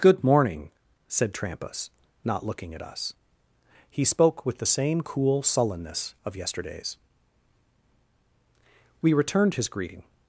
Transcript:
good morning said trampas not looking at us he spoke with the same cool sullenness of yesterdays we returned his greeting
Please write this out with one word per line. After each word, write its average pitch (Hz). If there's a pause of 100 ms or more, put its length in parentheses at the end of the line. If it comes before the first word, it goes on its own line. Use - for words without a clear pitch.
good 190
morning 123 (360)
said 110
trampas - (320)
not 104
looking 92
at 80
us - (760)
he -
spoke 165
with 123
the -
same 156
cool 139
sullenness 87 (100)
of 101
yesterdays - (2000)
we 160
returned 185
his 117
greeting 87 (240)